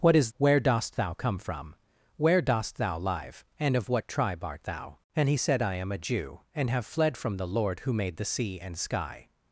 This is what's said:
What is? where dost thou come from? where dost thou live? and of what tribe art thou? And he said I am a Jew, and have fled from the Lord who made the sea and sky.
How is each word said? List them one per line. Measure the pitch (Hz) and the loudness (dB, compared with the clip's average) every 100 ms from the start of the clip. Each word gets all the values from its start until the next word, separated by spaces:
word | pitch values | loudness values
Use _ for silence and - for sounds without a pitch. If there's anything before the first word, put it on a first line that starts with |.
What | 165 | 8
is? | 160 117 - | 6 4 2
where | 143 143 | 4 6
dost | 127 117 - - | 4 2 0 -4
thou | 92 | -4
come | 85 127 95 | -2 -2 -2
from? | - 76 76 - _ _ _ - | -4 -8 -10 -18 _ _ _ 0
where | 156 180 | 2 4
dost | 131 113 110 - | 4 0 0 -4
thou | 107 85 | -2 0
live? | 95 85 - - _ _ | -2 -2 -6 -16 _ _
and | 147 | 0
of | 127 107 | 0 2
what | 120 - | -2 -2
tribe | - 113 85 | -2 -2 -2
art | 82 73 | -8 -8
thou? | - 85 123 71 _ - | -8 -8 -10 -16 _ 0
And | 139 | 2
he | 147 | 2
said | - 127 | 2 2
I | 107 92 | 0 -2
am | 95 | -4
a | 98 | -4
Jew, | - 113 69 - _ | -2 -2 -2 -10 _
and | 151 127 | -4 0
have | 123 | 0
fled | - - 156 127 | -2 0 0 0
from | 120 95 | -4 -2
the | 90 | -2
Lord | 107 104 90 139 | 0 0 -2 -2
who | |
made | 113 95 85 | 0 -2 -4
the | |
sea | 107 - 110 92 | -6 -2 -4 -4
and | 92 85 | -8 -8
sky. | - 113 73 - - _ _ | -4 -4 -4 -10 -20 _ _